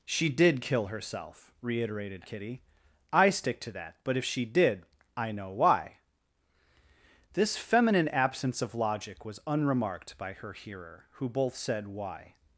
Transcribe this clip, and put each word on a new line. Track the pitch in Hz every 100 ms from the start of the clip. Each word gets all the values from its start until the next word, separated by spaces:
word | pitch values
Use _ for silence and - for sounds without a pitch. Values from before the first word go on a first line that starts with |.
"She | - - 165
did | 127 170 135
kill | - 127 98
herself," | 110 - 98 78 - - _
reiterated | 120 117 113 107 101 95
Kitty. | - 107 104 127 _ _ _ _ _
"I | 160 196
stick | 190 131 113
to | -
that, | 92 80 _
but | - 131
if |
she | - -
did, | 113 127 156 98 82 _ _ -
I | 113
know | 107 95
why." | 98 170 104 78 _ _ _ _ _ _ _ _ _ _ _ _ _ _
This | - 214 -
feminine | - 233 226 196 156
absence | 143 127 - 131 -
of | 117
logic | 117 110 107 104 95
was | 110 101 -
unremarked | 151 143 127 107 87 - -
by | 95
her | 95 107
hearer, | 95 110 98 85 82 _
who | - 127
both | 135 131
said, | - - 107 101
"Why?" | 101 98 80 - _ _